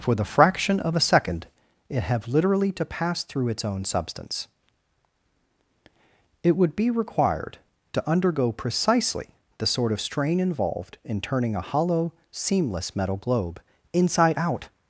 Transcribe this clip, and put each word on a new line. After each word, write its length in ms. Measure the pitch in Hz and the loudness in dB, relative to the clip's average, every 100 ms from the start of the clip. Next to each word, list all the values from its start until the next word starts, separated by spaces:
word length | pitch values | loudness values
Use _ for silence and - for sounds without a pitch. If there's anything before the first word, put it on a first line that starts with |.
For 140 | - | 0
the 100 | 110 | 0
fraction 540 | 101 - 165 - - 196 | 0 6 6 6 -2 0
of 160 | 165 | 0
a 40 | 160 | 0
second 460 | - 165 - 85 - _ _ _ _ | 4 4 4 -6 -8 _ _ _ _
it 140 | 131 | -4
have 260 | 87 120 117 | -2 -2 2
literally 440 | 143 185 196 196 | 2 2 2 0
to 140 | 185 | -4
pass 380 | - - 170 175 | -8 -4 -4 -4
through 260 | - 139 123 | -6 -2 -2
its 140 | 110 | -2
own 220 | 110 95 | -4 -4
substance. 600 | 95 95 82 - - - - _ _ _ _ _ _ _ _ _ _ _ _ _ - _ _ _ _ _ | -2 -2 -4 -12 -10 -10 -12 _ _ _ _ _ _ _ _ _ _ _ _ _ -20 _ _ _ _ _
It 160 | 175 170 | 2 4
would 180 | 175 | 2
be 140 | 175 233 | 2 0
required 720 | 233 220 - 123 78 - - _ _ _ | 0 -2 0 2 0 -6 -14 _ _ _
to 160 | - - | -4 0
undergo 420 | 170 180 147 123 | 2 2 2 -2
precisely 760 | 110 123 - - 240 - - - _ _ _ | -2 -6 -2 2 2 0 -6 -10 _ _ _
the 80 | 110 | -4
sort 240 | - 117 | 0 0
of 100 | 107 | -2
strain 400 | - - 143 175 | -2 -2 0 0
involved 600 | 185 143 90 92 95 - | 0 0 -2 -2 -10 -16
in 180 | - 107 | -6 -6
turning 360 | - 131 120 104 | -2 -2 0 -2
a 40 | |
hollow 520 | - 147 175 165 165 _ _ | -2 0 2 0 -2 _ _
seamless 640 | - - 196 143 90 - | -10 0 0 2 -2 -4
metal 220 | 101 95 95 | -2 -2 -2
globe, 420 | 120 123 87 85 _ _ _ | 0 0 0 -8 _ _ _
inside 440 | 175 180 - 165 160 | 0 2 4 2 2
out! 320 | 170 117 - _ | -2 -4 -8 _